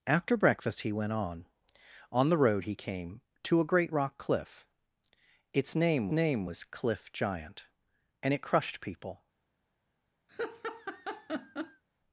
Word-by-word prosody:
After 170 - +4
breakfast 115 - +3
he 110 - -2
went 105 +1 -2
on. 90 -5 -4 0.7
On 130 +4 +4
the 175 - +6
road 105 - +5
he 105 - -4
came 95 +2 -8 0.2
to 170 -1 +5
a - - +1
great 175 -1 +3
rock 140 -2 0
cliff. - - -3 0.9
Its 140 +3 +1
name 160 - +3
name 155 - +2
was 85 -1 -3
ClifF - - -4
Giant - - -4 0.6
and 135 +1 +3
it 145 - -2
crushed - - +1
people. - - -10
135 Hz, 125 wpm, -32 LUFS, 105-160 Hz, 0.9 s, the